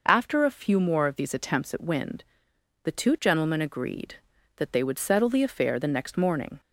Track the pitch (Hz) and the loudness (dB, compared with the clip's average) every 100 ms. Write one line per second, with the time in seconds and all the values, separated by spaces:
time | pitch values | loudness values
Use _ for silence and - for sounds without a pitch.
0 | - 214 - 302 294 - - 196 175 160 | 4 2 2 2 2 0 0 2 2 2
1 | 143 139 139 139 - 135 - - 165 147 | 0 -2 -6 -6 -2 -4 -2 -8 -4 -4
2 | - - _ _ _ _ _ _ - - | -4 -10 _ _ _ _ _ _ -6 -2
3 | 240 320 196 160 160 160 156 - 127 - | 0 2 2 2 2 0 -2 -4 -6 -8
4 | - - _ _ _ _ 147 123 131 131 | -12 -16 _ _ _ _ -2 0 0 -2
5 | - 196 240 262 269 - 127 123 147 135 | 0 2 2 2 -2 0 -2 0 -2 -2
6 | - - 180 156 - 151 _ | -2 0 0 0 -6 -14 _